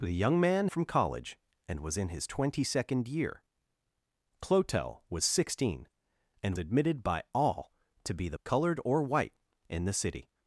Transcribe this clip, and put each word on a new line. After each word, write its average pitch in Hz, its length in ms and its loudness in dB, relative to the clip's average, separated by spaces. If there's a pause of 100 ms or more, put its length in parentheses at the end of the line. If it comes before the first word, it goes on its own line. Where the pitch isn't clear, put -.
The 87 100 0
young 107 280 4
man 190 300 4
from 165 160 -2
college, 67 520 -2 (300)
and 73 140 -4
was 78 160 -4
in 98 100 0
his 85 180 -6
twenty 139 380 -2
second 127 420 0
year. 131 380 -4 (960)
Clotel 92 720 0
was 82 160 -2
sixteen, 92 640 0 (520)
and 98 160 0
admitted 127 460 0
by 85 180 0 (100)
all 131 400 -2 (320)
to - 120 -4
be 85 140 -4
the 78 140 -8
coloured 156 400 0
or 143 180 2
white, 139 300 0 (380)
in 87 160 -2
the 98 80 0
city. - 340 -4 (180)